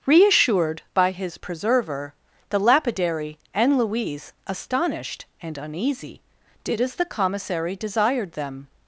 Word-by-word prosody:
Reassured 240 - +6
by 185 -1 +5
his 185 -2 -7
preserver, 160 - -2 0.4
the 200 - +2
lapidary 180 - +2
and 245 +8 +4
Louise, 220 - -2
astonished 255 - -3 0.2
and 160 -3 -7
uneasy, 185 - -5 0.4
did 235 - -2
as 250 +1 0
the 350 - 0
commissary 190 - -2
desired 215 0 0
them. 140 -2 -7
195 Hz, 115 wpm, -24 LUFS, 160-240 Hz, 0.4 s, Reassured